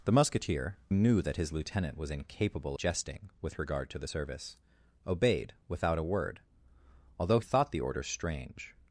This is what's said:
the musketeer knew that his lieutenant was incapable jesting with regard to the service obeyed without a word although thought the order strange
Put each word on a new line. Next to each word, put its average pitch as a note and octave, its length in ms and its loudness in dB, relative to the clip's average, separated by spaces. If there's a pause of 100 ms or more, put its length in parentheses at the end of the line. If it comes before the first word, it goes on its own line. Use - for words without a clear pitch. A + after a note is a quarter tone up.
the - 80 4
musketeer G2 640 2 (140)
knew G2+ 300 6
that - 160 -2
his D#2 140 -2
lieutenant D#2+ 440 -2
was D2+ 140 -6
incapable D2 680 -4
jesting - 540 -2 (100)
with - 180 -6
regard C#2+ 320 -2
to D2 80 -8
the C#2 80 -6
service C#2 540 -6 (480)
obeyed F#2 480 2 (140)
without E2 300 0
a D#2+ 60 -2
word F2 360 -2 (760)
although G#2 240 4
thought - 280 2
the D#2 100 -2
order C2 220 -2
strange - 720 -6 (160)